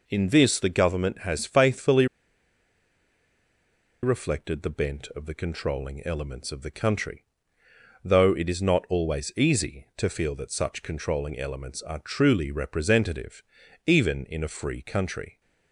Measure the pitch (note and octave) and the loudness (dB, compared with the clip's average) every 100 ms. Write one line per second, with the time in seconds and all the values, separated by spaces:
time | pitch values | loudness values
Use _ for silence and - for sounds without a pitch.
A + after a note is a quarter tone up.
0 | _ G2+ F#2+ D3 C3 - F#2+ F2 F2+ F#2 | _ 0 4 6 6 4 0 2 2 2
1 | G2 - G2+ D#2 - C#3 C3+ B2+ - C3 | -2 -2 -6 -4 2 4 4 2 2 4
2 | C3 _ _ _ _ _ _ _ _ _ | 4 _ _ _ _ _ _ _ _ _
3 | _ _ _ _ _ _ _ _ _ _ | _ _ _ _ _ _ _ _ _ _
4 | B2 A#2+ - D2 - D#2 E2+ D2+ D2 C#2+ | 0 0 -2 -4 -4 -4 -4 -2 -4 -4
5 | - - D2+ D#2 F2 D#2+ D#2+ C#2 C2+ C#2 | -12 -12 -10 -6 -6 -4 -4 -4 -6 -8
6 | - D#2 D2 B1 - C#2 C#2+ - A2 G#2 | -6 -6 -6 -10 -10 -10 -12 -4 -2 -2
7 | - - _ _ _ _ _ _ - _ | -4 -12 _ _ _ _ _ _ -20 _
8 | F#2 F#2 F#2+ E2+ E2+ F2 F#2+ F2+ - F2+ | 4 6 6 4 -2 0 2 2 2 -2
9 | D#2+ C#2+ - - D3+ B2 D2+ C#2 - - | 0 -2 -4 0 2 2 -2 -10 -20 -4
10 | G2 - D#2 C2+ - - D2 - - D#2 | -4 -2 -4 -4 -8 -4 -4 -6 -10 -6
11 | - D2+ D2 B1+ C#2 C2+ C2 - - D#2 | -2 -2 -4 -6 -8 -8 -10 -12 -10 -10
12 | - - C#3 G#2+ C#2+ D2 C2+ E2 D#2 A2+ | -10 2 4 4 0 -4 -4 -4 4 4
13 | F#2 D2 - - _ _ - _ - F3 | 2 -4 -10 -18 _ _ -20 _ 4 4
14 | F#2 C#2 C2 D#2+ D#2 - D2 B1 - G2+ | 4 -2 -6 -4 -6 -6 -8 -8 -4 -4
15 | F#2 - - _ _ _ _ | -2 -6 -12 _ _ _ _